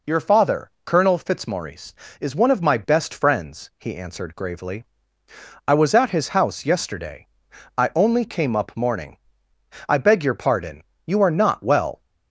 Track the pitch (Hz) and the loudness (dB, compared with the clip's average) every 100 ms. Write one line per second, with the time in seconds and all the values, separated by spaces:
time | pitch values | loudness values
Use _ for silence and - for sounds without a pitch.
0 | - 156 160 214 165 92 - _ - 175 | -2 -4 2 4 4 -2 -6 _ 0 2
1 | 190 180 - 143 - 95 80 78 - _ | 4 0 -2 -6 -4 -6 -8 -14 -20 _
2 | - - 143 139 254 233 165 123 - 156 | -20 -10 -8 0 0 2 2 0 2 0
3 | - - 147 120 76 - - _ 117 80 | 0 0 0 0 -4 -16 -20 _ -10 -8
4 | 92 - 87 - 92 87 90 101 - _ | -10 -10 -10 -8 -8 -6 -8 -10 -14 _
5 | _ _ _ - - - - 151 151 226 | _ _ _ -20 -20 -10 0 4 4 4
6 | 262 170 - 196 127 - 131 175 - 92 | 2 -2 -2 0 0 -2 -2 -2 -4 -8
7 | 80 73 _ _ _ - - - 123 160 | -10 -14 _ _ _ -20 -10 -2 0 2
8 | 220 233 233 - 139 110 104 - 123 104 | 2 2 -2 -2 0 0 -4 -4 -4 -4
9 | 71 - _ _ _ _ _ - - 147 | -8 -18 _ _ _ _ _ -18 -2 2
10 | 196 214 143 117 139 107 82 73 _ _ | 4 4 2 0 0 0 -4 -14 _ _
11 | - 208 190 160 208 - 107 139 78 - | -4 2 2 4 2 0 0 0 0 -8
12 | _ _ _ | _ _ _